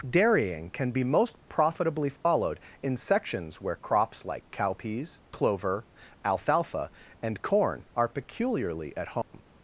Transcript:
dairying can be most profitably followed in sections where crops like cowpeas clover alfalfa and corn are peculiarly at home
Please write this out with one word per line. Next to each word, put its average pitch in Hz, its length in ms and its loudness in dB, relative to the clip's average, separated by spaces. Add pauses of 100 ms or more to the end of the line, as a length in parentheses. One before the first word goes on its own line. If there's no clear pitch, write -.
dairying 120 600 2
can 131 180 -2
be 123 140 0
most 160 340 2 (100)
profitably 156 600 0
followed 117 500 0 (220)
in 131 160 -2
sections - 640 -2
where 90 140 -2
crops - 500 2
like 73 240 -8
cowpeas 110 720 -4 (100)
clover 101 560 0 (380)
alfalfa 101 680 0 (320)
and 113 200 -4
corn 135 520 0
are 120 140 2
peculiarly 117 880 -4
at 87 120 -6
home - 340 -6 (220)